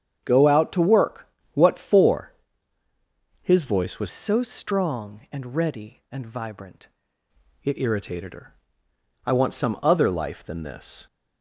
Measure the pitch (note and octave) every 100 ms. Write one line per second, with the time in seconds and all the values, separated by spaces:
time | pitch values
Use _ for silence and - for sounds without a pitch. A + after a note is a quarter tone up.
0 | _ _ - B2+ D3 C#3+ D#3 F3+ E3+ G#3+
1 | - - - _ _ - E3+ - - G3
2 | D3 D#2 - _ _ _ _ _ _ _
3 | _ _ _ _ - F3+ C#3+ F#2+ F2+ -
4 | G2+ - - A3 B3 - - G3 F3+ B2
5 | G#2 G#2 _ C#3+ B2 C#3 E3 A#2+ G#2+ _
6 | _ C3+ A2+ A#2 A2+ G2+ F#2+ - - _
7 | _ _ _ _ _ _ - - B2 G#2+
8 | - F2+ F#2 - - _ _ _ _ _
9 | _ _ - B2+ C3 - B2 - D3 E3+
10 | A#2 E2+ D2 - - E2+ D2+ A1 - -
11 | - _ _ _